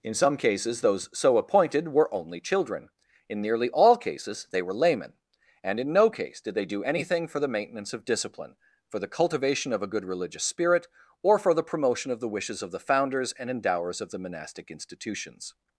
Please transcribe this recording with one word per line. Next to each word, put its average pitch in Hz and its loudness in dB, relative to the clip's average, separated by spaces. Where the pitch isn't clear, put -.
In 110 -6
some 165 4
cases 113 0
those 101 2
so 127 4
appointed 160 2
were 147 2
only 85 -6
children, 123 -2
in 107 -4
nearly 113 0
all 214 8
cases 101 -8
they 92 2
were 90 -4
laymen, 117 2
and 101 -2
in 139 -2
no 214 6
case 92 -6
did 101 -6
they 101 0
do 101 -6
anything 170 -2
for 147 -4
the 143 0
maintenance 107 -6
of 113 -10
discipline, 104 -4
for - -6
the 190 -4
cultivation 139 0
of 101 -2
a 98 -6
good 98 -2
religious 90 -6
spirit, 170 0
or 202 6
for 196 2
the 156 2
promotion 135 0
of 117 -4
the 120 -4
wishes 104 -6
of 90 -8
the 95 -8
founders 135 0
and 123 -10
endowers 90 -2
of 95 -8
the 98 -10
monastic 87 -12
institutions. - -12